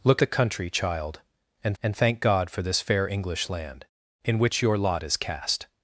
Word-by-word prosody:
Look 135 Hz, +2 st, +5 dB
the 145 Hz, -, +6 dB
country, 110 Hz, -10 st, 0 dB
child; 80 Hz, -4 st, -3 dB, 0.4 s
and 105 Hz, -2 st, -1 dB
and 105 Hz, -2 st, -1 dB
thank 115 Hz, +2 st, +2 dB
God 95 Hz, -3 st, +3 dB
for 90 Hz, -, -5 dB
this 95 Hz, 0 st, +2 dB
fair 100 Hz, -3 st, +1 dB
English 100 Hz, -4 st, -3 dB
land, 85 Hz, -4 st, -8 dB, 0.4 s
in 115 Hz, -1 st, +1 dB
which 120 Hz, +2 st, +3 dB
your 110 Hz, -3 st, +3 dB
lot 95 Hz, -4 st, 0 dB
is 75 Hz, -, +1 dB
cast. -, -, -2 dB
100 Hz, 195 wpm, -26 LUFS, 90-115 Hz, 0.4 s, the